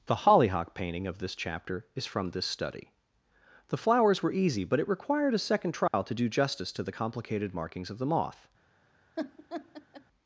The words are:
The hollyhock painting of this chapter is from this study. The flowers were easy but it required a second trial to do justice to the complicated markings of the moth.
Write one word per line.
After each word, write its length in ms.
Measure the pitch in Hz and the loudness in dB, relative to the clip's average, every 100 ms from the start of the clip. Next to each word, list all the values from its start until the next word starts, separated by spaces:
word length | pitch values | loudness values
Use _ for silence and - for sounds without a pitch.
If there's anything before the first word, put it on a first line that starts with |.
| - | 0
The 160 | 117 | 4
hollyhock 500 | - 208 110 92 82 | 8 8 8 2 -2
painting 320 | - 90 87 | -4 -4 -2
of 140 | 95 92 | -4 -4
this 160 | 92 | -6
chapter 500 | - 92 82 - 90 - | -6 -6 -6 -6 -8 -6
is 140 | - - | -10 -4
from 240 | 107 92 | -4 -2
this 160 | 90 - | -4 -6
study. 440 | - 76 - - _ _ _ _ _ _ - _ | -4 -6 -8 -16 _ _ _ _ _ _ -20 _
The 100 | - | -2
flowers 440 | 220 247 214 190 | 2 4 4 4
were 100 | 165 | 0
easy 320 | 190 185 110 | 2 2 0
but 160 | 90 127 | 0 0
it 80 | 160 | 0
required 460 | 185 - 294 285 | -2 -2 0 2
a 140 | 220 - | 0 0
second 260 | 208 175 | 0 0
trial 300 | - 180 101 95 | -2 0 0 -2
to 80 | |
do 160 | 113 120 | -2 0
justice 420 | 135 139 - 90 | 2 0 -2 -8
to 100 | - | -6
the 100 | 95 | -6
complicated 640 | - 113 120 - 107 101 | -4 -4 -4 -4 -4 -2
markings 360 | 90 80 90 90 | -4 -6 -8 -10
of 80 | 101 | -6
the 80 | 135 | -2
moth. 420 | 160 69 - - _ _ _ _ _ _ - - - - 330 - 311 _ 285 _ _ | 0 -2 -8 -20 _ _ _ _ _ _ -8 -8 -12 -12 -12 -12 -20 _ -20 _ _